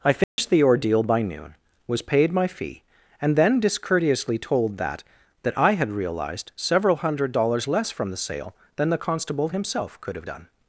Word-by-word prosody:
I 140 - +5
finished 195 - -1
the 170 -5 +6
ordeal 110 -4 +4
by 115 +1 +2
noon, 75 -8 -7 0.3
was 120 -1 -2
paid 150 +4 +3
my 185 0 +2
fee, 185 - -10 0.4
and 150 +1 +2
then 205 +12 +5
discourteously 170 - +1
told 115 -8 -1
that - - -5 0.4
that - - -2
I 210 - +6
had 140 - -1
realized 90 -5 -6
several 180 0 +2
hundred 145 -5 -2
dollars 120 +1 +1
less 220 +10 0
from 95 - -5
the 95 - -9
sale 70 - -6 0.2
than 150 +2 +1
the 165 0 +1
constable 160 -2 -3
himself 195 +4 -5
could - - -8
have - - -12
done. - - -12
145 Hz, 185 wpm, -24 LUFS, 115-170 Hz, 0.4 s, the